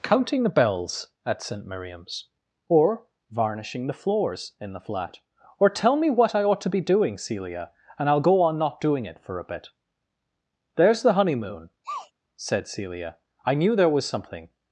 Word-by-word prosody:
Counting 260 +1 +2
the 220 - +3
bells 90 - 0 0.2
at - - -4
Saint 105 +1 -9
Miriam's, 90 -2 -11 0.4
or 190 +8 +4 0.3
varnishing 110 +2 -4
the 145 - -3
floors 205 +1 -3
in 100 -2 -11
the 95 - -11
flat, - - -8 0.4
or 200 +1 +7
Tell 225 +6 +2
me 315 +2 +2
what 240 -4 +4
I 210 -1 +2
ought 205 -1 +2
to 200 -2 -3
be 195 0 0
doing, 180 - +2
Celia, 90 -5 -8 0.3
and 145 0 0
I'll 145 0 +4
go 180 +4 +5
on 160 -2 +2
not 150 -1 -2
doing 145 -6 0
it - - -14
for - - -10
a - - -8
bit." - - -11 1.1
"There's 220 +7 +5
the 245 - +6
honeymoon," 120 - -1 0.6
said - - -4
Celia. 90 -4 -9 0.3
"I 130 - +1
knew 195 +10 +2
there 180 -5 +5
was 140 -3 +1
something." 85 -4 -8
150 Hz, 175 wpm, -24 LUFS, -, 1.1 s, or